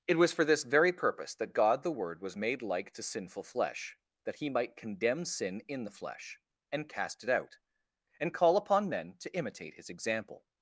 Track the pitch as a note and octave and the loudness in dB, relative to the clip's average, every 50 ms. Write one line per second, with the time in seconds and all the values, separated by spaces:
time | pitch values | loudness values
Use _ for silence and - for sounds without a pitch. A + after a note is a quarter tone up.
0 | _ - F3 D#3+ F3 E3 - - D#3+ D3 D#3 C#3+ - A#2+ C3+ D3+ E3+ F3+ F3+ - | _ 2 6 6 6 4 6 2 4 4 4 2 2 4 4 6 6 6 2 2
1 | - A2+ - - D2 - - _ A2 - - - G#2+ G#2+ A#2+ C#3 - F3+ D#3 A#2 | 0 0 0 0 -10 -12 -6 _ -6 -2 4 6 6 6 6 4 2 -4 -2 -2
2 | F#2 E2+ E2+ E2 F#2+ F#2+ F2 G2+ G#2+ A2+ C3+ C3+ A#2+ G2+ F2+ F#2 G2 - _ - | -4 -6 -6 -6 -8 -8 -4 -2 -2 -2 -2 -2 -2 -2 -2 -2 -4 -6 _ -12
3 | G#2+ - - A2 F#2 F2+ - - - - - B2 G2+ C#2+ - - - - - _ | -10 -8 -8 -8 -8 -8 -10 -12 -12 -6 -2 -2 -2 0 -2 -8 -12 -12 -14 _
4 | _ _ _ _ _ - - - D3+ C#3+ C3 B2 B2 B2 _ - - A2 G2+ F2+ | _ _ _ _ _ -10 -8 -6 -6 -2 0 0 -2 -2 _ -12 -10 -10 -6 0
5 | A2+ A2+ B2+ E3 F3 - - - G#2+ F#2+ F#2 G#2+ - - C#3+ C3 A2+ G2+ G2+ - | 0 0 0 0 -4 -8 -6 -4 -4 -4 -4 -8 -8 -8 -8 -8 -8 -10 -10 -12
6 | F2+ C#2+ - - - - - _ _ _ _ _ _ _ C#3+ D3 D3+ D3+ - G#2 | -12 -12 -12 -12 -14 -16 -16 _ _ _ _ _ _ _ -6 -6 -6 -8 -6 -6
7 | F#2+ F2 - _ - A2+ B2+ G2 - - - _ _ _ _ _ _ _ _ _ | -6 -6 -8 _ -2 0 0 0 0 -6 -18 _ _ _ _ _ _ _ _ _
8 | _ _ _ _ D3+ E3+ D#3 - F3+ E3 F3 G3+ G3+ - G3+ G3 G#3 F#3 A#2+ F2+ | _ _ _ _ -6 -6 0 4 4 6 4 4 2 4 2 2 2 0 -4 -4
9 | D#2+ F2 F#2 _ - - - F#3 C#3+ G#2+ - - F#2 D#2 - - F2+ - F2+ E2+ | -6 -8 -14 _ -12 -6 -6 -4 -4 -4 -8 -10 -14 -14 -14 -16 -16 -14 -12 -6
10 | - A2+ A2 A2+ A2 - D2 - _ _ _ _ | -2 -2 -2 -2 -4 -10 -18 -20 _ _ _ _